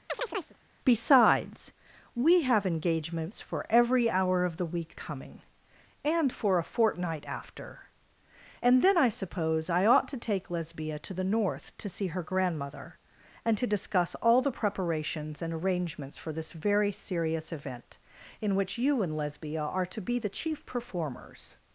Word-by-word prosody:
Besides, 250 +1 +5 0.4
we 330 +8 +5
have 230 -7 +3
engagements 165 +1 -2
for - - -5
every 240 +1 +5
hour 185 -2 +2
of 175 -2 -2
the 175 - -2
week 170 0 -6
coming, - - -9 0.6
and 310 -3 +2
for 195 -7 +1
a - - -1
fortnight 175 -6 0
after; - - -9 0.7
and 250 +1 +5
then 385 0 +6
I 305 - +6
suppose 165 -6 -2
I 180 +3 +3
ought 245 +3 +6
to 275 - -4
take 205 -6 -2
Lesbia 160 -2 -4
to 190 - -7
the 185 +1 -3
North 205 +1 -1
to - - -6
see 195 0 -3
her 180 +1 -4
grandmother, 165 -5 -3 0.5
and 225 -2 +3
to 245 -4 -1
discuss 185 -3 +1
all 235 +2 +5
the 280 - 0
preparations 160 - -3
and 165 0 -3
arrangements 165 -5 -2
for 160 - -6
this 160 +1 -5
very 205 +4 +1
serious 165 -4 -3
event 135 -6 -9 0.4
in 200 -2 +1
which 195 +2 -1
you 260 -1 +2
and 155 -4 -3
Lesbia 150 +1 -4
are 180 +4 -1
to 215 - -5
be 240 +5 -1
the 215 -3 -3
chief 310 - -4
performers.' 175 - -6
185 Hz, 155 wpm, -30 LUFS, 160-230 Hz, 0.7 s, then